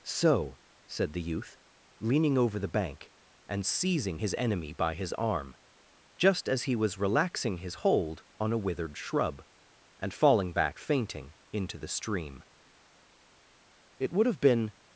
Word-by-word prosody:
So!" - - +2 0.3
said 75 - -2
the 90 - -3
youth, 80 -1 -6 0.4
leaning 140 +4 +3
over 120 -4 +3
the 100 -1 -3
bank 95 -10 -4 0.3
and 100 0 -4
seizing 140 - +1
his 105 +3 -1
enemy 95 -11 -1
by 80 -1 0
his 90 +1 -5
arm, 80 - -2 0.6
just 190 0 +4
as 130 -2 +1
he 130 - +1
was 110 -4 0
relaxing 110 - +1
his 90 -1 -7
hold 80 +1 +1 0.2
on 110 +1 0
a - - +2
withered 85 -7 -4
shrub, - - -2 0.6
and - - -5
falling 90 -3 +5
back - - +1
fainting 80 - -3 0.2
into 100 -4 -4
the - - -9
stream. 80 - -4 1.6
It - - -2
would 215 +6 +4
have 210 - 0
been 115 -6 +5
105 Hz, 150 wpm, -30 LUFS, 85-125 Hz, 1.6 s, falling